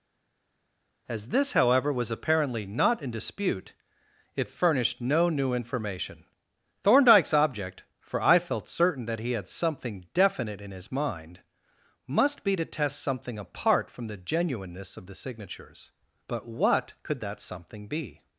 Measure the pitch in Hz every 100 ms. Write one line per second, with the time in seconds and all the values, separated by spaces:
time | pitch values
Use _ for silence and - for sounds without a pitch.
0 | _ _ _ _ _ _ _ _ _ _
1 | - 113 107 233 277 180 123 127 139 127
2 | 117 113 - 160 143 117 98 110 190 233
3 | 135 113 - - 202 98 - _ _ _
4 | _ _ _ - 123 - 180 139 117 -
5 | 120 151 175 147 135 123 113 123 107 92
6 | - 78 _ _ _ _ _ _ 196 254
7 | 254 208 - 151 151 110 92 - _ _
8 | - 113 113 175 175 117 - - 180 139
9 | 113 110 120 117 98 - 165 147 120 101
10 | 90 - 190 - 110 104 101 95 - 131
11 | 147 85 80 90 _ _ _ _ _ _
12 | - 151 285 - 196 185 160 - 147 -
13 | - 131 - 107 98 - 220 156 - -
14 | 113 104 90 160 175 113 92 87 98 -
15 | 92 95 135 113 101 - 76 85 - _
16 | _ _ - 117 120 113 208 165 - -
17 | - 139 104 104 - 87 87 107 101 156
18 | 113 73 _